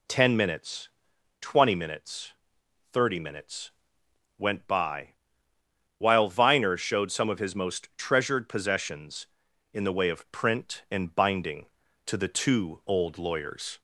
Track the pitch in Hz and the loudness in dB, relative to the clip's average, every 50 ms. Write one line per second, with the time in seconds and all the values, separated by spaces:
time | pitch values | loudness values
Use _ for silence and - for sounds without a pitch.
0 | _ - - - 127 127 120 110 107 90 80 - - - - - - - _ _ | _ -4 2 4 4 6 6 4 2 0 0 -6 -8 -12 -14 -14 -14 -18 _ _
1 | _ _ _ _ _ _ _ _ - - - 147 139 120 98 87 82 78 78 76 | _ _ _ _ _ _ _ _ -16 2 4 6 6 6 4 0 -2 -6 -8 -12
2 | _ - - - - - - _ _ _ _ _ _ _ _ _ _ _ - 127 | _ -14 -14 -14 -14 -16 -20 _ _ _ _ _ _ _ _ _ _ _ 0 2
3 | 123 113 95 87 80 73 71 73 - _ - - - - _ _ _ _ _ _ | 2 2 0 -2 -6 -8 -12 -12 -14 _ -14 -14 -14 -16 _ _ _ _ _ _
4 | _ _ _ _ _ _ _ _ 101 101 101 95 _ - 98 92 85 76 73 71 | _ _ _ _ _ _ _ _ -2 -2 -2 -2 _ -2 0 0 0 -2 -4 -8
5 | 69 - _ _ _ _ _ _ _ _ _ _ _ _ _ _ _ _ _ _ | -12 -16 _ _ _ _ _ _ _ _ _ _ _ _ _ _ _ _ _ _
6 | 104 113 113 113 107 98 90 123 120 127 143 143 110 95 90 87 - - 113 101 | 4 6 6 6 6 4 4 4 6 6 6 4 2 0 0 -2 -2 -2 0 0
7 | 101 95 - - 113 107 101 90 107 95 90 101 92 90 - - - _ _ - | 0 -2 -2 -2 -2 -2 0 -2 -4 -6 -4 -4 -4 -4 -4 -8 -14 _ _ -12
8 | - - 139 131 127 - 139 131 113 - - 107 92 101 98 95 - - 82 73 | 0 2 2 2 4 2 -2 -2 -2 -4 -8 -4 0 0 0 0 -2 -6 -10 -12
9 | 76 73 - - - _ _ _ _ _ _ _ _ _ - 107 101 98 92 92 | -12 -14 -14 -16 -16 _ _ _ _ _ _ _ _ _ -8 -2 -2 -2 0 0
10 | 92 87 82 - - _ - - - 117 113 127 - - - - _ _ 104 98 | 0 0 -2 -4 -10 _ -8 -2 0 0 0 0 -4 -10 -16 -16 _ _ -4 -4
11 | 92 82 _ - 98 101 98 92 82 82 73 73 73 _ _ _ _ _ _ _ | -4 -2 _ 2 2 2 2 -2 -4 -6 -10 -10 -14 _ _ _ _ _ _ _
12 | _ - - 92 98 92 - - - 143 131 117 95 82 78 - _ - 98 92 | _ -6 -4 -2 -2 -2 -2 -2 0 2 2 0 0 -4 -8 -12 _ -2 0 0
13 | 87 82 78 87 85 85 82 78 73 - - - - - - - | 0 -2 -4 -6 -6 -4 -4 -4 -6 -8 -12 -12 -12 -14 -12 -14